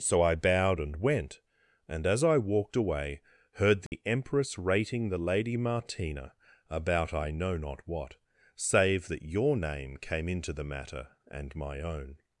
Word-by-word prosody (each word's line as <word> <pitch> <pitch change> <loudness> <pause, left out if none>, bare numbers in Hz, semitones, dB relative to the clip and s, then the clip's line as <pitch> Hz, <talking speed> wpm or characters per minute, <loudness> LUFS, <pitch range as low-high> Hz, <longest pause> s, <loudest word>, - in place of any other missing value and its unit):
"So - - +5
I 85 -1 +5
bowed 95 +2 +4
and 75 0 -5
went, 130 - 0 0.5
and 80 0 -3
as 110 +8 +3
I 160 -2 +7
walked 105 -1 0
away 70 - -1 0.3
heard 100 -2 +5
the - - -10
Empress 130 +4 0
rating 105 +5 +1
the 90 -2 -2
lady 100 +8 0
Martina 115 - -4 0.4
about 80 +2 0
I 75 -1 -2
know 90 +3 -2
not 75 -4 -8
what, 80 -5 -7 0.4
save 95 -1 +4
that - - -6
your 105 - +2
name 70 - -5
came 80 +3 -4
into 90 -2 -4
the 75 0 -7
matter, 70 -2 -9 0.2
and 70 0 -11
my 70 -2 -7
own. 75 -4 -8
85 Hz, 160 wpm, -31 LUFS, 75-105 Hz, 0.5 s, I